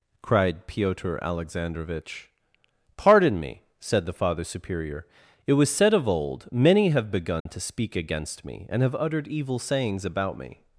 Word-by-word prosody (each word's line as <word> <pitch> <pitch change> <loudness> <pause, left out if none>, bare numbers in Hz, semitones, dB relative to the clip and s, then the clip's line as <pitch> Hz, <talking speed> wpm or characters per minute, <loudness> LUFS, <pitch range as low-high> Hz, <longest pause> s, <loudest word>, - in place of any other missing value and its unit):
cried 90 -1 +1
Pyotr 95 +1 -3
Alexandrovitch. 85 -1 -7 0.7
"Pardon 195 - +7
me!" 70 -6 -10 0.2
said - - 0
the - - -6
Father - - -2
Superior. 80 -5 -8 0.4
"It 140 - +3
was 145 0 +4
said 210 +7 +6
of 215 - +3
old, 70 -6 -2
'Many 175 +10 +6
have 120 -8 0
begun 85 -4 -4
to - - -13
speak 105 +2 -5
against 80 -3 -5
me - - -13
and 110 - -1
have 130 -1 +2
uttered 155 -1 -2
evil 145 -4 -4
sayings 120 -7 -2
about 95 0 -3
me. 65 -1 -16
95 Hz, 155 wpm, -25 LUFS, -, 0.7 s, Pardon